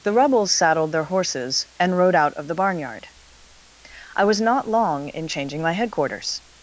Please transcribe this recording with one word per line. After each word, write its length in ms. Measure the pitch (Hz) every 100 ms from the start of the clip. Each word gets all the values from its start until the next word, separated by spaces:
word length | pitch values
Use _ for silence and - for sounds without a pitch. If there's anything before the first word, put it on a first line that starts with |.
the 100 | 208
Rebels 380 | 220 277 247 196
saddled 400 | - 165 160 156
their 120 | 160
horses 640 | 151 190 175 135 127 - - -
and 160 | 180
rode 200 | 180 185
out 180 | 175 147
of 140 | 147 147
the 80 |
barnyard. 520 | 170 196 175 135 107 - - - - - - - - - - -
I 100 | -
was 140 | 202 208
not 280 | 226 262 233
long 400 | 226 208 143 143
in 180 | 156 160
changing 340 | 151 139 147
my 120 | 165
headquarters. 680 | 180 233 - 139 104 - - - -